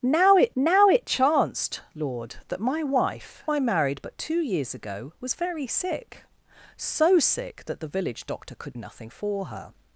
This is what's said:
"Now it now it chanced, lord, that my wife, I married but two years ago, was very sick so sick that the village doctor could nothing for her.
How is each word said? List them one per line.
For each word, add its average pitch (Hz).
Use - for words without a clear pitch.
"Now 339
it 349
now 359
it 359
chanced, 262
lord, 123
that 175
my 285
wife, 214
I 294
married 165
but -
two 339
years 180
ago, 107
was 247
very 330
sick -
so 349
sick -
that 151
the 160
village 151
doctor -
could -
nothing 113
for 196
her. 101